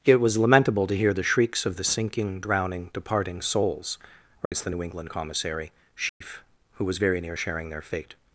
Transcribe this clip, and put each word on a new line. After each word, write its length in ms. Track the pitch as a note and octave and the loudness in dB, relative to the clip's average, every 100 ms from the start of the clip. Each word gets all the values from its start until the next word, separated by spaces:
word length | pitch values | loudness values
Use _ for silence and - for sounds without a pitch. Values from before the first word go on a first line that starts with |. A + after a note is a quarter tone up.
"It 160 | - B2+ | 8 6
was 200 | A#2 A2 | 6 4
lamentable 480 | A2+ C3+ C3 G2+ G2 | 6 6 6 2 0
to 100 | G2 | 2
hear 160 | G#2 | 2
the 80 | F#2+ | 2
shrieks 420 | F2+ - A#2 - | 2 2 2 0
of 120 | G2+ | -4
the 80 | F#2 | -2
sinking, 560 | F#2+ - A2 - G#2 F#2+ | 0 0 0 -2 -4 -4
drowning, 500 | G2+ G2 F#2 F2+ F2 | 0 0 0 -4 -8
departing 480 | - - G#2 F#2 F2 | -10 -2 -2 -2 -4
souls," 600 | - - G2 D2+ - - - - _ _ | -2 0 0 -2 -8 -12 -14 -20 _ _
writes 200 | - - | -8 -6
the 100 | - | -4
New 120 | F2 | -6
England 300 | E2+ E2+ E2 | -6 -8 -8
commissary, 640 | E2+ D#2 D2+ F2 D#2+ D#2+ _ _ - | -8 -6 -6 -4 -6 -8 _ _ -8
Sheaf, 480 | - _ - - - _ _ | -8 _ -16 -16 -20 _ _
who 100 | - | -6
was 160 | F#2+ F2+ | -4 0
very 200 | G2 F2+ | 0 0
near 180 | E2+ E2 | -4 -6
sharing 340 | - D#2+ D#2+ | -6 -6 -8
their 120 | D#2 | -10
fate. 320 | - E2+ - - _ | -6 -8 -8 -20 _